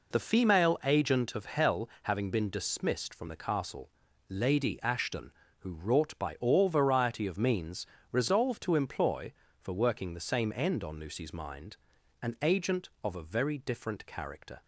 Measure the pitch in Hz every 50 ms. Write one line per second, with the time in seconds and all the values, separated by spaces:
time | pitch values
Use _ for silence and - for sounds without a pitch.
0 | _ _ - 117 - - - 233 247 214 202 185 170 165 165 - - 139 147 151
1 | 147 - 135 127 120 - - 110 - - - 151 156 127 90 90 110 - - -
2 | - - 104 101 101 95 92 113 107 101 92 98 - - - - - 180 104 -
3 | - - - - 90 85 82 - - - 107 101 90 - - 69 65 _ _ _
4 | _ _ _ _ _ _ 95 95 110 135 147 147 131 110 87 - - 117 123 117
5 | - - - 76 58 - - _ - _ _ _ - 95 85 80 85 104 123 147
6 | 156 - - _ 98 80 78 - - 120 139 180 202 185 156 151 139 139 131 131
7 | 123 120 - - 107 95 87 95 113 131 120 92 82 80 90 - - - - -
8 | _ _ - 123 120 - 185 214 254 269 240 - - - 170 151 139 135 - -
9 | 185 127 78 67 78 - - _ _ _ _ _ _ - 90 95 117 123 110 -
10 | 95 90 85 85 - - 135 123 113 107 - 107 139 180 185 110 90 78 78 76
11 | 78 76 - - 82 78 - 82 78 71 71 69 78 101 - _ _ _ _ _
12 | _ _ _ _ - 117 117 _ 151 160 185 196 180 - 185 185 - - _ _
13 | - 104 87 90 80 82 85 113 135 151 151 139 - - 120 - - 110 107 -
14 | - - - - 76 71 73 - - - - - _